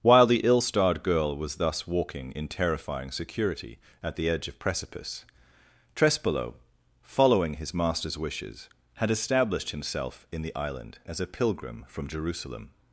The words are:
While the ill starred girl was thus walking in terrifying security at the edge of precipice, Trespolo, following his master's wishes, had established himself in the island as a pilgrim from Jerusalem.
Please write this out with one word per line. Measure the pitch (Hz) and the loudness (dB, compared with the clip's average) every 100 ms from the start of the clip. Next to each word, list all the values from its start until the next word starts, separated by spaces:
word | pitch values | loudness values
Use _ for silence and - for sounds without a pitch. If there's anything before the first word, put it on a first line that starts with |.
While | 117 127 | 10 10
the | 120 120 | 10 6
ill | 117 123 | 6 4
starred | - 104 92 80 | 4 4 4 2
girl | 95 85 76 71 | 2 2 2 -2
was | 76 - | -6 -2
thus | 82 - - | -2 -2 -4
walking | 87 82 71 65 | -2 -2 -6 -10
in | 73 76 | -8 -8
terrifying | - 90 76 - 67 67 | -2 0 0 -4 -8 -8
security | - 82 - 104 78 58 57 _ _ | -10 -8 -2 -2 -2 -10 -16 _ _
at | 82 | -8
the | 82 80 | -2 0
edge | 82 - | 0 -4
of | - | -4
precipice, | - 90 - - - - - _ _ _ _ _ _ - | -4 -4 -8 -12 -12 -14 -16 _ _ _ _ _ _ 2
Trespolo, | 156 - - 71 60 - _ _ _ _ | 2 4 -2 -2 -6 -12 _ _ _ _
following | _ - 135 107 82 | _ 4 6 6 2
his | 73 78 | -4 -6
master's | 87 85 82 80 76 | -2 0 -2 -6 -6
wishes, | 76 - 50 53 - _ _ | -6 -6 -10 -14 -20 _ _
had | - 110 | -6 -2
established | 110 - 131 120 85 - | -2 0 2 2 -2 -4
himself | 76 - 78 64 - _ | -8 -6 -6 -6 -10 _
in | 82 | -6
the | 80 | -6
island | - 73 65 55 - | -4 -6 -6 -12 -16
as | - 82 | -12 -8
a | 90 | -8
pilgrim | - 120 92 62 57 - | 0 0 0 -8 -12 -12
from | - 69 | -10 -6
Jerusalem. | 78 80 85 67 57 55 _ _ | -4 -4 -6 -10 -12 -14 _ _